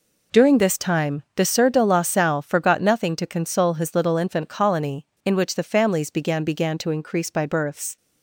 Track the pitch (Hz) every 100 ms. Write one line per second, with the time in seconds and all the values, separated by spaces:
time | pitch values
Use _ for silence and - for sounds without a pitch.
0 | _ _ _ 220 277 269 190 - - 170
1 | 147 143 _ - 185 - 254 254 214 180
2 | 175 202 165 147 - 175 180 170 190 233
3 | 180 165 175 175 165 - 175 160 165 175
4 | 170 165 180 170 156 - 208 170 147 139
5 | _ _ 190 190 180 - 165 214 220 165
6 | 151 160 147 160 156 151 160 160 170 156
7 | - 170 170 165 151 165 147 - - -
8 | _ _